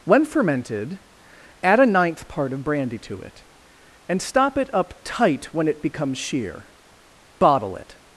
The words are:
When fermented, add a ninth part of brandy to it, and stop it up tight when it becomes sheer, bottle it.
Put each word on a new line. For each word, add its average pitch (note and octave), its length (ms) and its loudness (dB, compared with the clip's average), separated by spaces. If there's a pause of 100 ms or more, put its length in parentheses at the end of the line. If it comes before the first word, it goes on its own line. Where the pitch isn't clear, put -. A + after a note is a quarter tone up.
When A#3+ 220 6
fermented, C#3+ 720 -2 (640)
add G3+ 180 4
a C4+ 60 8
ninth F3+ 420 0
part C#3 240 -4
of C3+ 120 -8
brandy C3 360 -2
to - 200 -12
it, - 240 -18 (640)
and F#3 140 -2
stop C#4 360 0
it C4+ 160 -2
up - 300 -2
tight E3 500 0
when D#3+ 140 0
it - 140 -2
becomes C#3 360 -4
sheer, G#2 480 -6 (720)
bottle C3 380 2
it. - 240 -14 (180)